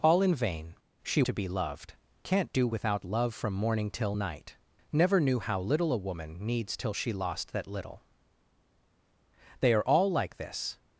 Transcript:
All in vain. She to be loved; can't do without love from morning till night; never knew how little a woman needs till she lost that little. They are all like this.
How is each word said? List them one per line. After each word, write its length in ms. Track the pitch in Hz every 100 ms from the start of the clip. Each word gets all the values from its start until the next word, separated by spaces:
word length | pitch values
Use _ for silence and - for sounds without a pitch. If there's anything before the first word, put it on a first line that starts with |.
All 200 | 160 175
in 100 | 196
vain. 400 | 143 113 80 80 - _ _
She 180 | - -
to 100 | 131
be 120 | 107 92
loved; 480 | 95 80 71 - - _ _
can't 300 | - 196 139
do 120 | 131 123
without 380 | 110 113 104
love 300 | 87 110 120
from 180 | - 110
morning 380 | 95 110 110 104
till 260 | - 107
night; 440 | 104 98 76 - - _ _ _
never 280 | 147 175 190
knew 200 | 139 127
how 200 | 120 98
little 320 | 95 156 170
a 120 | 117
woman 420 | 95 85 78 82 104
needs 320 | 120 110 -
till 160 | 117
she 180 | 101 117
lost 400 | 98 92 85 -
that 140 | 107 92
little. 380 | 101 87 87 _ _ _ _ _ _ _ _ _ _ _ _ _ _ - -
They 120 | 127
are 80 | 110
all 300 | 117 151 196
like 260 | 165 107 -
this. 400 | - - - - _